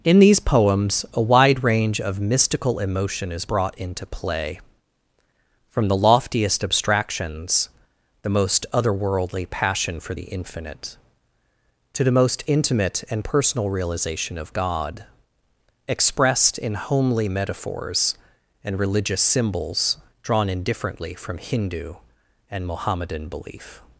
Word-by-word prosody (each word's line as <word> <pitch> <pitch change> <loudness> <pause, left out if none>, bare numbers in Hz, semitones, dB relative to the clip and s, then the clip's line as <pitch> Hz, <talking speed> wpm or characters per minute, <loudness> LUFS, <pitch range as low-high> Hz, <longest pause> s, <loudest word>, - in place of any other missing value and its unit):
In 170 +3 +7
these 200 0 +10
poems 100 -5 +2
a 115 - 0
wide 130 +3 +6
range 110 -3 +2
of 100 -1 -5
mystical 120 +2 +2
emotion 95 -1 -3
is 85 +3 -6
brought 95 -2 -2
into 90 -1 -9
play: - - -6 1.1
from 110 -4 -1
the 100 - +2
loftiest 110 0 +3
abstractions, 80 +2 0 0.5
the 105 - -5
most 100 -1 +2
otherworldly 95 -6 -1
passion - - -1
for - - -9
the - - -9
Infinite, 90 -3 -11 1.0
to - - 0
the 130 -1 +3
most 125 -1 +2
intimate 135 - +1
and 110 -2 -4
personal 135 -8 +1
realization 85 -3 -4
of 75 - -10
God, 90 -3 -4 0.8
expressed - - +4
in 115 -3 -5
homely 120 0 0
metaphors 100 +2 -2 0.5
and 100 -2 -4
religious 100 0 0
symbols 110 -6 +1 0.3
drawn 110 -4 0
indifferently 90 -1 -5
from - - -10
Hindu 95 -9 -5 0.6
and 95 -3 -7
Mohammedan 85 -3 -5
belief. - - -14
100 Hz, 120 wpm, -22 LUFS, 95-120 Hz, 1.1 s, these